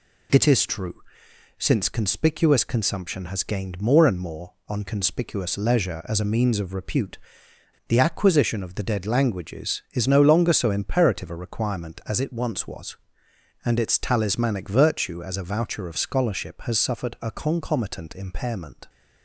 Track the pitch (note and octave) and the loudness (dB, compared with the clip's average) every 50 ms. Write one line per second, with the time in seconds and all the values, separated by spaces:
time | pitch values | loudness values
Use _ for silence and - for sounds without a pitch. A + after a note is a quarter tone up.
0 | _ _ _ _ _ _ - C3 - D3+ C3+ - - - - - F#2+ F2 - - | _ _ _ _ _ _ 4 4 6 6 4 2 2 -4 -4 -6 -6 -8 -8 -10
1 | - - _ - - - - - _ _ _ _ - - C#3 G#2+ F#2 - - A#2 | -18 -20 _ -20 -20 -20 -20 -20 _ _ _ _ 0 2 2 2 2 -2 -2 -2
2 | A2 - - - - D#3+ - - E3 D#3 C#3+ A#2+ - - - A#2 G#2 - - F#2+ | -2 -2 -2 0 0 0 0 2 2 2 4 2 0 -2 -2 -2 -2 -2 -4 -6
3 | F2+ - - F#2+ F2+ E2 G2 - - - G#2+ G2 F#2+ F#2 F2+ F2 G2+ A2+ C3+ D#3+ | -8 -8 -8 -8 -8 -6 -6 -6 -4 -4 -4 -4 -4 -6 -6 -2 2 6 6 8
4 | E3 C3 F#2+ F2+ F2+ E2+ D#2+ D#2 F2 - _ _ _ - G#2 G2+ G2+ - G#2+ G2+ | 6 6 4 0 -4 -6 -6 -8 -10 -14 _ _ _ -6 -6 -4 -4 -4 -4 -2
5 | F#2+ - - - A#2+ - - G2+ F2+ - - G2+ G#2 A#2 B2 A#2 F#2 F#2 E2 D#2+ | -2 -2 -4 -4 -6 -4 -4 -6 -4 -4 -4 -2 2 2 2 2 2 -2 -6 -8
6 | - - A2 G2+ G#2+ G#2 G#2+ A#2 B2 B2 A2+ G2+ G2+ F2 F#2+ F#2+ - - - C#3+ | -4 -2 -2 0 0 2 2 2 4 4 2 0 -2 -4 -6 -6 -6 -2 -2 -2
7 | G#2 F#2 - - - - - - _ _ _ _ _ _ _ _ _ _ A2+ A#2+ | -2 -2 -8 -18 -20 -20 -20 -20 _ _ _ _ _ _ _ _ _ _ 2 4
8 | C3 E3+ - - - G3 D#3+ D#3 A#2+ - - G#2 F#2 F2+ F2+ - F#2+ G2+ G#2+ G2+ | 4 2 2 4 4 6 6 6 2 2 -2 -4 -6 -6 -6 -4 -2 -2 -2 -2
9 | F2 G#2 A#2 C3 C#3 B2+ G2 F2+ E2 - E2+ D#2+ D#2+ - - - _ _ _ B2+ | -2 0 2 2 2 2 0 -2 -8 -8 -12 -10 -6 -6 -8 -8 _ _ _ -2
10 | A2 C3 C#3 C#3+ D3 C#3+ D#3 F3 F3 C3+ B2+ - - A2+ G2+ G2+ G2+ - - F3+ | 2 4 6 6 8 8 8 6 6 4 2 2 2 2 0 0 0 0 4 4
11 | F3 C3 F#2+ - - F2 F2 E2 F2+ - - - A2+ G#2 G2+ F2 E2 E2 D#2 - | 4 4 4 0 -6 -8 -8 -8 -8 -10 -4 -2 -2 -2 -2 -4 -6 -8 -12 -12
12 | - - G#2+ G2 C3+ C3 B2+ A2+ B2 A#2 G2+ - - - D2+ D2+ E2 - - _ | -6 -4 -2 -2 -2 -4 -4 -4 -4 -2 -4 -6 -8 -8 -10 -10 -12 -14 -14 _
13 | _ _ _ _ _ _ _ _ _ _ _ _ _ A#2+ A#2 A2+ A2+ - - - | _ _ _ _ _ _ _ _ _ _ _ _ _ 0 0 0 0 0 -2 -2
14 | - - B2+ A2+ A2 G#2 - - A#2+ A#2 G#2 G2 F#2+ G2 G2 A#2+ D3 D#3 D#3 - | 0 0 2 2 2 0 0 0 0 -2 -2 -4 -6 0 4 4 4 4 4 -2
15 | - - E2+ F2 D#2+ F2+ F2+ G2 F2+ F2 G2+ A2 A#2 - - - F#2+ E2+ E2 - | -6 -6 -6 -8 -8 -6 -6 -6 -6 -4 -4 -4 -4 -4 -6 -8 -6 -6 -6 -6
16 | - - - C3 C3 A2+ G2 - - E2 - - - - A#2 - - - A#2+ - | -6 -2 0 0 0 0 -2 -4 -8 -8 -12 -8 -4 -2 -2 -2 0 -2 -2 -4
17 | - A#2+ - _ - A#2 - - - D3+ E3 E3+ - - D#3+ C3 G#2+ - - - | -4 -8 -6 _ -8 -8 -8 -4 -2 0 0 0 0 0 0 0 0 -4 -6 -10
18 | E2 D#2 - - G2 F#2 - - B2 B2 A#2 G2 E2 C#2+ - _ - - _ _ | -10 -10 -8 -8 -8 -4 -4 -2 -2 -2 -4 -4 -6 -10 -12 _ -20 -20 _ _
19 | _ _ _ _ | _ _ _ _